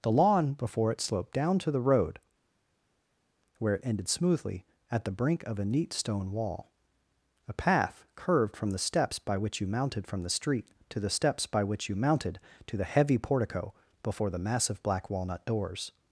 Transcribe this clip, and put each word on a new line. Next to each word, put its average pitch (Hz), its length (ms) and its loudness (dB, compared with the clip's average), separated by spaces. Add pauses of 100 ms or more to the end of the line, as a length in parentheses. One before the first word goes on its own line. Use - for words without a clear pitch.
The 113 80 2
lawn 160 420 4
before 113 380 0
it 113 80 -4
sloped - 320 -4
down 170 280 0
to 165 120 0
the 135 100 0
road, 120 380 4 (1400)
where 104 160 2
it - 100 -8
ended 101 240 -2
smoothly 120 560 0 (260)
at 117 140 -2
the 101 60 -2
brink 135 320 0
of 104 140 -6
a 101 80 -2
neat 139 280 0
stone 98 380 -4
wall. 104 380 -6 (800)
A - 60 -10
path - 500 2 (100)
curved 135 440 2
from 104 140 -2
the 95 60 -2
steps - 400 0
by 101 200 -2
which 107 240 -2
you 98 60 0
mounted 117 380 -2
from 95 160 -4
the 87 80 -4
street - 400 -2 (200)
to - 100 -4
the 101 100 0
steps - 360 0
by 104 180 2
which 101 240 -2
you 101 80 -4
mounted 127 440 0 (260)
to - 100 -6
the 98 80 0
heavy 143 340 4
portico - 560 -2 (280)
before 104 280 -2
the 87 80 -4
massive 107 440 -2
black 95 280 -2
walnut 90 360 -4
doors. 98 460 -4 (200)